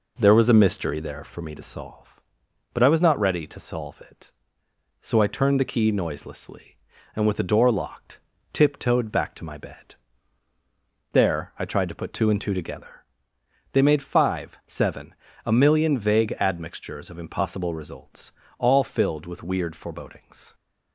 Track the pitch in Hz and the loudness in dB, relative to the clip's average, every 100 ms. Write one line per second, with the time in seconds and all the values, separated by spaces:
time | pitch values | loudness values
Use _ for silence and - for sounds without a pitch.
0 | _ - 127 110 113 110 98 - 78 76 | _ 2 6 6 8 6 6 2 -4 -4
1 | 78 71 - - 85 73 - 87 69 - | -6 -10 -10 -10 -10 -10 -12 -12 -12 -16
2 | _ _ _ _ _ _ _ - 127 160 | _ _ _ _ _ _ _ 0 2 4
3 | 170 147 98 87 78 - - 85 73 - | 2 2 0 -2 -8 -14 -10 -8 -10 -14
4 | - _ - _ _ _ _ _ _ _ | -20 _ -20 _ _ _ _ _ _ _
5 | - 113 104 - 139 139 131 120 110 104 | -2 2 2 0 0 2 0 0 0 0
6 | 85 71 - - - - - _ _ _ | -4 -6 -12 -14 -16 -18 -20 _ _ _
7 | _ - 107 101 92 110 123 104 76 - | _ 0 0 0 0 4 4 2 -4 -12
8 | _ - _ _ _ - 147 - 123 123 | _ -20 _ _ _ 2 2 2 0 0
9 | 113 95 76 - 80 76 71 65 _ - | 0 -2 -4 -8 -12 -10 -14 -18 _ -20
10 | _ _ _ _ _ _ _ _ _ _ | _ _ _ _ _ _ _ _ _ _
11 | _ 135 104 78 - - 95 101 90 85 | _ 2 4 0 -6 -8 -4 -2 -2 -6
12 | 92 - 110 104 - 92 82 76 - - | -8 0 0 2 0 -4 -4 -12 -14 -20
13 | _ _ _ _ _ _ _ 135 143 147 | _ _ _ _ _ _ _ 2 4 2
14 | - 170 135 80 73 - _ - 104 82 | 2 2 2 -2 -8 -18 _ -2 -2 -2
15 | 71 _ _ - 120 117 143 156 160 135 | -14 _ _ -10 0 4 4 4 2 0
16 | 104 107 113 - 98 85 80 - - 73 | 2 2 0 0 -2 -2 -10 -10 -12 -12
17 | 76 82 82 - 95 95 87 80 76 65 | -12 -12 -8 -4 -4 -2 -4 -4 -8 -14
18 | - - - _ _ _ 123 139 127 - | -16 -20 -20 _ _ _ 2 2 0 0
19 | 98 78 82 85 85 92 85 - 87 78 | 0 -2 -8 -10 -4 -2 -2 -6 -12 -10
20 | 71 - _ - - _ _ _ _ | -12 -18 _ -20 -20 _ _ _ _